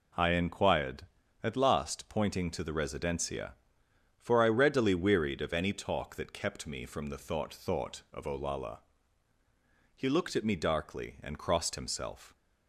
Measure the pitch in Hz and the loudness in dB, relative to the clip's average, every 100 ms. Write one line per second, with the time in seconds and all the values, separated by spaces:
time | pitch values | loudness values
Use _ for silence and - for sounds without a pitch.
0 | _ - 87 87 87 - 98 82 67 65 | _ 0 2 2 0 2 4 4 2 -8
1 | - _ _ _ 113 123 135 87 71 - | -18 _ _ _ -6 2 4 4 0 -10
2 | - 110 101 95 87 80 80 78 73 73 | -6 -2 0 0 -4 -4 -4 -2 -2 -2
3 | 85 85 - 57 50 - _ _ _ _ | -2 -2 -4 -6 -8 -14 _ _ _ _
4 | _ _ - 117 113 110 147 135 110 90 | _ _ 2 4 6 6 4 6 4 4
5 | 95 95 73 69 73 85 95 98 - 78 | 6 4 4 -2 -2 0 0 -2 -4 -4
6 | - - 76 - 101 - - 67 60 - | -4 -10 -10 -4 -6 -6 -10 -10 -8 -8
7 | 73 67 - 82 53 - - 82 60 - | -8 -8 -4 -4 -4 -8 -2 -2 -2 -10
8 | _ - 73 69 69 69 58 53 _ _ | _ -10 -6 -4 -4 -4 -6 -12 _ _
9 | _ _ _ _ _ _ _ _ _ _ | _ _ _ _ _ _ _ _ _ _
10 | 135 151 180 - 110 92 85 78 - 65 | 2 2 2 -2 0 0 2 0 -2 -10
11 | 58 - - 73 - 85 - - 65 - | -10 -10 -10 -8 0 0 0 -6 -6 -6
12 | 58 - - _ _ _ | -6 -10 -20 _ _ _